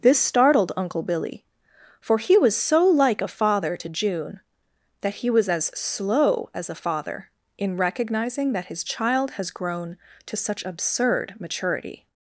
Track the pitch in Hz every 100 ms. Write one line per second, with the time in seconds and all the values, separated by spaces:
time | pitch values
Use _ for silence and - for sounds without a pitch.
0 | 240 285 - 247 269 285 180 - 180 170
1 | 165 170 - - _ _ _ _ - _
2 | - 220 - 392 262 208 - 311 370 302
3 | 277 214 - - 214 208 165 170 160 160
4 | 208 175 151 - _ _ _ _ _ _
5 | 202 - 240 226 202 170 - - - -
6 | 196 247 269 - - - 175 165 175 156
7 | - - - _ _ - 196 180 180 -
8 | 220 220 240 277 277 196 - 165 - -
9 | 226 262 269 - 180 - 175 175 170 175
10 | _ - - - - 208 - 165 - -
11 | 247 165 - 190 170 - 185 165 - -
12 | _ _